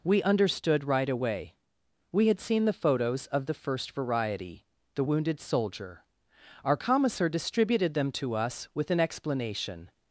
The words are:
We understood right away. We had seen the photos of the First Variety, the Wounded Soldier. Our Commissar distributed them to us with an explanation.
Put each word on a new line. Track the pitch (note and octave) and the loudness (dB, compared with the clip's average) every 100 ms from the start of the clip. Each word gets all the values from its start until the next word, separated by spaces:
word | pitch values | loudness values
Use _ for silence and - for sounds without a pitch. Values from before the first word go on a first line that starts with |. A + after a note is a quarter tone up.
We | E3+ G3+ | 2 2
understood | F3+ G3+ G3 - E3 D3+ | 4 4 2 2 0 0
right | C#3+ C3+ C3+ | 2 0 2
away. | B2 B2 G2+ D#2+ _ _ _ _ _ _ | 0 -2 -2 -8 _ _ _ _ _ _
We | F#3+ A3 | 2 2
had | G3+ | 2
seen | - A3 | 0 2
the | A3 | 2
photos | - D#3+ B2+ A#2+ C3 - | 2 2 2 0 -2 -2
of | C#3+ | -4
the | C3+ | -2
First | D#3 - C3 - | -6 -4 -4 -4
Variety, | - B2 A#2 G#2+ G2 F2+ D#2+ _ _ _ | -6 -2 0 0 -4 -8 -14 _ _ _
the | - | -4
Wounded | C3+ D3+ D#3 D#3 | 0 0 0 -4
Soldier. | - C3+ G#2+ - F#2+ F2 _ _ _ _ - - | -2 -2 -2 -6 -14 -14 _ _ _ _ -20 -8
Our | C3+ | -2
Commissar | C#3+ - C4 C4+ - E3+ | -2 2 2 2 2 0
distributed | D#3+ - - G#3+ A#3 F3 | 0 -2 0 2 4 2
them | D3 C#3 | 2 -2
to | - C3 | -2 -2
us | G#2+ A#2 - - | 0 -2 -4 -8
with | - D3 | -6 0
an | E3+ | 0
explanation. | E3 - D3+ C3+ A#2 G2+ - E2+ E2+ _ _ | 0 -2 -4 -2 -2 -6 -8 -10 -14 _ _